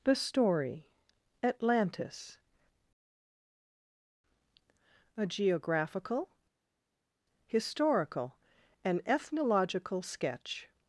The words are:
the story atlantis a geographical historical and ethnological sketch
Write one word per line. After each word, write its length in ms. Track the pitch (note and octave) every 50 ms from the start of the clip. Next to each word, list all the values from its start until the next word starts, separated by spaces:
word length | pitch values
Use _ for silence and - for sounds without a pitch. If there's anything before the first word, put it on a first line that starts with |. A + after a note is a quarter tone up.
| _
the 120 | C4+ C4+
story 720 | - - - - C4+ A#3+ G3+ F3 D#3 C#3 B2 A#2+ D#3+ - _ _ _ _ _ _ _ _ _ _ _ -
atlantis 960 | B3 B3 _ A3+ A#3 A#3+ A#3 G#3 E3+ - - - - - - - - - _ _ _ _ _ _ _ _ _ _ _ _ _ _ _ _ _ _ _ _ _ _ _ _ _ _ _ _ _ _ _ _ _ _ _ _ _ _ _ _ _ _ _ _ - _ _ _ _ _ _ _ _ _ _ _
a 120 | A3 G#3+
geographical 1000 | F3+ - - G3+ F#3+ F3+ D#3+ - E3+ E3 D#3 D#3 D#3+ - F#3+ - - A3+ C4+ - _ _ _ _ _ _ _ _ _ _ _ _ _ _ _ _ _ _ _ _ _ _ _ _
historical 920 | _ - A3+ - - - - D4+ D#4 C#4 G3 D#3 - - D3 B2 B2+ - _ _ _ _ _ _ _ _ _
and 200 | _ F#3+ F3 F3 -
ethnological 1000 | - C4 D4 - - D4+ D#4 D4+ A#3+ G#3+ G3 F#3 F3+ - F3+ - - F#3+ F#3
sketch 680 | F3+ - - - - C#3 B2 - _ - - - - _ _ _ _